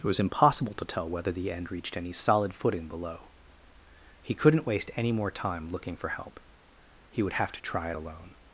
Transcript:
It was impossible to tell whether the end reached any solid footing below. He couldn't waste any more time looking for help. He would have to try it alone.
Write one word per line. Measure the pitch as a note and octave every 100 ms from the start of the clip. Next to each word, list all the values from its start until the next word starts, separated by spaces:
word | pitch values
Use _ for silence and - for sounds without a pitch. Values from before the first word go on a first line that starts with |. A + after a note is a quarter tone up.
It | -
was | F#2+
impossible | G2 - D3+ - A2+
to | G#2
tell | - - E2
whether | E2+ F2+
the | F2+ F#2
end | F2 F2
reached | F2+ -
any | F2+ F2
solid | F2+ - G#2+ G2+
footing | - B2 F#2+ D#2+
below. | D#2+ E2+ E2 - - - - - - - - - -
He | -
couldn't | A2 D#3 D#3
waste | B2 G#2 -
any | - A#2
more | A2+ G2+
time | - G2+ F2 D#2+
looking | F2 -
for | E2+ D#2
help. | - - - - - - - - - -
He | -
would | G2
have | - G2+
to | -
try | - F2+ E2
it | E2
alone. | D#2+ D#2+ F2+ - -